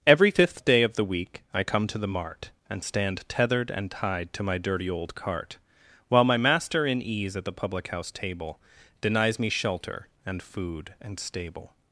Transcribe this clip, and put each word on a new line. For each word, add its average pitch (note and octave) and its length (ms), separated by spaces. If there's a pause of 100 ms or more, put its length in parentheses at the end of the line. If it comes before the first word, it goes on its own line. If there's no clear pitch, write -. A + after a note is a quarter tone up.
Every E3 240
fifth - 340
day B2 180
of A2+ 120
the A2 100
week F#2 400 (100)
I G2 80
come G#2+ 260
to - 100
the G#2 100
mart, F2 440 (180)
And G2+ 160
stand G2 440
tethered B2 440
and F#2+ 180
tied F2+ 440
to G#2 100
my F#2+ 120
dirty F2+ 320
old E2+ 280
cart, - 420 (500)
While B2 160
my B2 140
master D3+ 480
in B2+ 160
ease G2+ 340
at F#2 80
the G2 80
public F#2 360
house F2 240
table, E2+ 480 (420)
Denies A2 380
me A2 100
shelter, - 580 (160)
and F#2+ 160
food, E2+ 600
and G2+ 160
stable. - 560 (180)